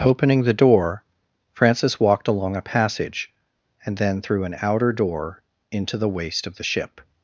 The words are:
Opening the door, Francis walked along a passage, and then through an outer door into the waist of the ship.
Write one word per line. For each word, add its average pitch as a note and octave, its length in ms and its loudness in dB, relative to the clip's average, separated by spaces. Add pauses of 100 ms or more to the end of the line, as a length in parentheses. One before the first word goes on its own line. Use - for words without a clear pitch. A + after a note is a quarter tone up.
Opening C3+ 400 4
the A#2+ 100 2
door, G#2 500 4 (480)
Francis A#2+ 480 0
walked G2+ 280 2
along G2 280 -2
a F#2 60 -6
passage, - 720 -4 (540)
and G2 120 -6
then G2 220 0
through G2+ 260 -2
an F2 160 -8
outer A2 320 0
door F2 480 -4 (280)
into G2+ 280 -6
the G#2+ 100 -2
waist E2+ 380 -6
of F2+ 100 -14
the F2+ 80 -14
ship. - 380 -8 (220)